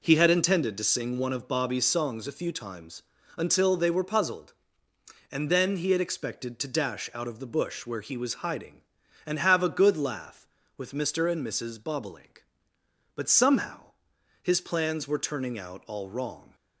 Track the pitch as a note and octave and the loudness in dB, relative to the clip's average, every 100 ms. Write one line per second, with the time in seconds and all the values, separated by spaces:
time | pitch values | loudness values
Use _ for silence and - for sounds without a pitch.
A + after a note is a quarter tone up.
0 | - D#3 E3+ F3 D#3+ F3+ B2 G2+ G#2+ B2 | 6 6 8 6 4 2 2 -2 -2 -2
1 | A#2+ B2 B2+ C3 - B2+ B2+ B2+ - E3+ | -2 -2 -2 -4 -2 -2 0 0 0 0
2 | D3 A2+ A#2 - E3+ - G#2 F2+ E2 - | 0 -4 -8 -6 -6 -6 -10 -12 -14 -18
3 | _ _ _ - E3+ - F#3+ F3+ E3+ E3+ | _ _ _ -4 0 2 4 4 2 0
4 | F#3 G#3+ D3 F#2 D2+ _ _ _ _ _ | 0 0 0 -6 -12 _ _ _ _ _
5 | - - _ C#3 D3 F3+ F#3 G3 F#3 F3+ | -20 -20 _ -4 2 2 2 0 2 2
6 | F3+ - C3 - B2 A#2 C3+ D3+ C3+ G#2 | 0 -4 -6 -6 -8 -6 -4 0 -2 -4
7 | - A#2 A#2+ A2 B2 A#2+ G2 - A#2+ A#2 | -8 -6 -6 -8 -4 -2 -2 -4 -6 -6
8 | - B2+ A#2+ - E3+ D3 D#2 C#2+ _ _ | -6 -6 -4 -4 -4 -4 -8 -18 _ _
9 | _ _ - D3+ F3 F#3 F3 C#3+ G3 D#3+ | _ _ -8 0 4 6 4 6 6 6
10 | C3+ G2+ D#2 - _ _ _ - B2+ C#3+ | -2 -4 -10 -20 _ _ _ -12 -8 -4
11 | D3 - E3+ E3+ A#2+ - A#2 A2 C3 D3+ | -2 0 0 0 -2 -4 -6 -8 -6 -4
12 | G#2+ D#2 - - _ _ _ _ _ _ | -6 -12 -20 -20 _ _ _ _ _ _
13 | _ - C#3 - C4 B3+ - - - _ | _ -8 2 4 6 4 2 -10 -20 _
14 | _ _ _ _ - F3 - E3 D#3 D#3+ | _ _ _ _ -2 -2 0 -2 0 -2
15 | C#3+ D3 - D3 B2+ A#2 F2+ F#2+ - G#2 | -2 -4 -2 -4 -4 -6 -8 -12 -8 -8
16 | G2 A2+ B2 D#2+ G#1+ _ _ _ | -4 -4 -6 -8 -18 _ _ _